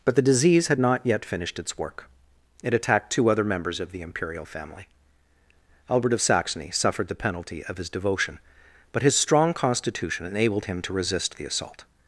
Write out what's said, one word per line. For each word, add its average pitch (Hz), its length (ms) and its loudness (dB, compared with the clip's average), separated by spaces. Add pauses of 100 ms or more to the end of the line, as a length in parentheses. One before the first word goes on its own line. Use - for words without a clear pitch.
But 123 120 0
the 143 60 6
disease 143 460 4
had 135 140 0
not 127 260 2
yet 110 200 0
finished 87 340 -6
its - 180 -10
work; - 320 -10 (540)
it 120 100 0
attacked 113 380 2
two 117 180 4
other 107 160 2
members 90 360 -4
of 87 100 -8
the 92 100 -10
imperial 82 440 -8
family. 78 440 -14 (1000)
Albert 120 240 2
of 113 80 0
Saxony 82 500 0
suffered - 380 0
the - 60 -4
penalty 87 500 -6
of 92 120 -10
his 87 120 -8
devotion; 92 500 -2 (540)
but 117 100 0
his 139 140 6
strong 160 360 4
constitution 117 720 -2
enabled 101 420 0
him 90 160 -4
to - 100 -8
resist 92 440 -2
the 73 80 -10
assault. - 400 -8 (220)